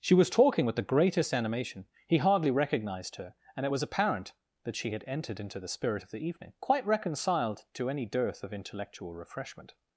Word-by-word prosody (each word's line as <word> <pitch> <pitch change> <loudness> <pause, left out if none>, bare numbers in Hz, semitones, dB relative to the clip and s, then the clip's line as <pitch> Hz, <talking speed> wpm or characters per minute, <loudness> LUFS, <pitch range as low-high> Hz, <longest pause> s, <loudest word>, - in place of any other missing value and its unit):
She 180 - +7
was 185 -1 +7
talking 245 - +6
with 115 -1 0
the 130 - 0
greatest 170 -1 +4
animation. 115 -5 -2 0.2
He 165 - +5
hardly 185 -6 +4
recognized 110 -9 -1
her - - -12 0.2
and 135 - -3
it 140 - 0
was 140 -1 0
apparent - - 0 0.3
that - - -6
she 115 - -3
had 110 - -6
entered 130 -7 -5
into 100 -1 -8
the 90 - -11
spirit 100 +1 -2
of 95 - -24
the 110 +9 -7
evening, 170 +1 -8
quite 265 -2 +2
reconciled 175 - 0
to 125 0 -3
any 135 -3 -3
dearth 125 +4 -2
of - - -8
intellectual 100 -3 -9
refreshment. 85 0 -11
130 Hz, 200 wpm, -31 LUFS, 105-170 Hz, 0.3 s, She